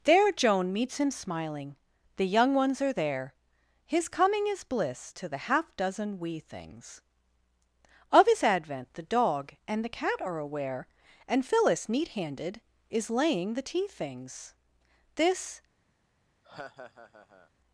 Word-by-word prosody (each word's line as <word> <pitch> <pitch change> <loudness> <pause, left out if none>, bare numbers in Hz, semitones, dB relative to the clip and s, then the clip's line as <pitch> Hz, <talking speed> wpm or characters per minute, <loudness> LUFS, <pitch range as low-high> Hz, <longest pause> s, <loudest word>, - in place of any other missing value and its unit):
There 380 +7 +8
Joan 205 - +3
meets 245 +5 -2
him 285 -1 +1
smiling, 155 - -7 0.4
the 195 - 0
young 235 +8 +4
ones 270 -1 +2
are 275 -1 +1
there, 140 - -3 0.5
His 335 +4 0
coming 410 +4 +3
is 400 -3 -4
bliss 190 - -4
to 180 +1 -10
the 135 -2 -8
half 310 +5 +1
dozen 195 +2 -4
wee 165 -2 -7
things; 110 - -17 1.1
Of 345 +6 +11
his 455 -4 +4
advent 155 - 0
the 170 - -10
dog 165 -8 0
and 215 +2 -3
the 235 - -8
cat 410 - -2
are 170 -4 -5
aware, 145 -3 -6 0.4
And 250 +3 +1
Phyllis, 450 - +2
neat 270 +5 -2
handed, 170 - -7 0.3
is 225 0 -3
laying 230 - +1
the 270 - -4
tea 360 +9 -3
things. 130 - -11 0.6
This 360 +5 0
215 Hz, 135 wpm, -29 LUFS, -, 1.1 s, Of